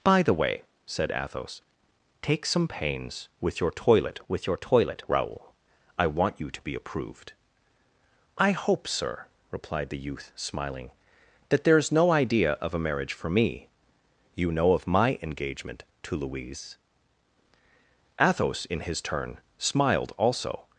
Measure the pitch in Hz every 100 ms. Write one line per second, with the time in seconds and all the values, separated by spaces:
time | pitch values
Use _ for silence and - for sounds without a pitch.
0 | 190 190 147 85 67 50 - _ - -
1 | 78 62 69 65 65 - _ _ _ _
2 | _ _ - 160 - 175 165 - 76 67
3 | 64 - - _ 85 - 82 - - 107
4 | 67 - - 92 - 87 - 123 80 90
5 | - 69 55 - - _ _ _ _ -
6 | 85 76 98 - 71 - 76 62 - 80
7 | 58 - - - _ _ _ _ _ _
8 | _ _ _ - 95 95 - - - -
9 | 64 58 - _ _ - - 78 67 71
10 | 69 67 - - - 71 71 65 64 _
11 | _ _ _ _ _ 139 170 160 147 156
12 | 175 156 120 113 78 71 82 85 80 71
13 | 67 - 82 95 107 62 - _ _ _
14 | _ _ _ - 87 82 87 85 - 90
15 | 120 - 80 71 69 67 65 64 - _
16 | - 80 67 67 - - - - _ _
17 | _ _ _ _ _ _ _ _ _ _
18 | _ - 160 180 76 - - 85 - 80
19 | - 76 62 57 _ _ - 139 139 85
20 | 62 - 113 127 - - -